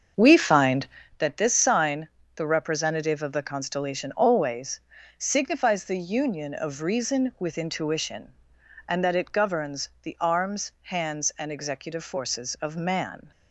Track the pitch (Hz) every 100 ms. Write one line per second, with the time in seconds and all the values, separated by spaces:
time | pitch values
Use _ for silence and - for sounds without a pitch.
0 | _ - 240 330 - 151 131 131 - -
1 | - - 151 - 226 - 277 190 156 147
2 | 160 _ _ - 151 160 160 151 156 160
3 | 156 147 147 143 139 139 135 143 143 135
4 | 139 - 240 240 139 120 139 - _ -
5 | - _ - 277 269 330 240 202 - 185
6 | 175 226 285 165 147 143 156 139 160 233
7 | 233 269 254 _ 175 165 160 - 151 156
8 | - 107 - - _ _ _ - - 175
9 | 180 175 - 208 208 170 147 139 - _
10 | 160 - 170 170 190 202 - _ - 180
11 | 160 151 143 - 151 143 147 135 - 165
12 | - 135 123 - 123 - 151 160 170 185
13 | 113 - - _ _